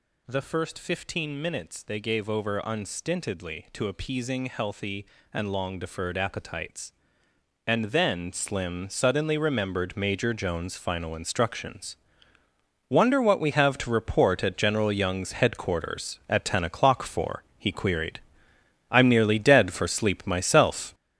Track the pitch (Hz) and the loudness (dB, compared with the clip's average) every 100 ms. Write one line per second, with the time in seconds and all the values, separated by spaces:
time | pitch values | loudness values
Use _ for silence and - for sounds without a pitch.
0 | _ _ - 135 - 160 160 - - 175 | _ _ -6 -6 -2 -4 -4 -8 -6 -6
1 | - 175 151 143 165 143 80 - - 107 | -6 -6 -6 -6 -4 -6 -8 -16 -8 -6
2 | 110 113 104 107 104 101 - 110 98 - | -2 -2 0 -2 -2 -4 -2 -6 -6 -8
3 | - 180 - 87 82 80 - - 104 95 | -4 -4 -4 -6 -8 -12 -14 -6 -6 -6
4 | - 127 123 127 131 - 104 - 104 98 | -6 -6 -4 -6 -6 -4 -6 -4 -8 -8
5 | - _ _ - 104 98 92 92 90 - | -12 _ _ -6 -4 -4 -4 -6 -10 -6
6 | 90 90 98 110 - 82 82 - - _ | -4 -2 -4 -4 -10 -10 -10 -14 -16 _
7 | _ _ _ _ _ _ - 117 104 143 | _ _ _ _ _ _ -2 -2 0 0
8 | 175 87 87 - - 98 90 90 95 - | 0 -2 -6 -6 -4 -2 -2 -6 -8 0
9 | 127 135 156 156 156 123 98 90 90 - | 2 2 0 -2 0 0 -2 -2 -4 -2
10 | 101 98 117 113 95 85 90 - - 87 | -2 0 -2 -2 -4 -4 -6 -6 -4 -4
11 | 82 80 82 - 113 - - - - - | -4 -8 -6 0 -2 -2 -12 -12 -16 -16
12 | _ _ _ _ _ _ _ _ _ 135 | _ _ _ _ _ _ _ _ _ 4
13 | 233 277 226 190 156 151 143 - 120 113 | 6 4 4 4 2 4 4 2 -2 -2
14 | - - 113 90 101 - 107 107 107 101 | 2 4 4 4 -2 2 0 2 2 2
15 | 95 95 92 - 120 - - 85 - - | 0 -2 -6 2 2 2 -2 -2 -4 -8
16 | - - - 104 - 98 85 - 135 123 | -10 -12 -2 -2 2 -2 -2 4 4 4
17 | - - - - _ _ 104 - 98 82 | -2 -4 -4 -6 _ _ -4 0 -2 -2
18 | 80 - - _ _ _ _ _ _ 120 | -4 -10 -20 _ _ _ _ _ _ 6
19 | 127 117 107 107 123 139 95 - 90 - | 8 6 6 4 8 8 8 0 -2 0
20 | 107 90 - 90 - 156 95 - - _ | 0 0 -2 -2 4 6 6 0 -12 _
21 | _ | _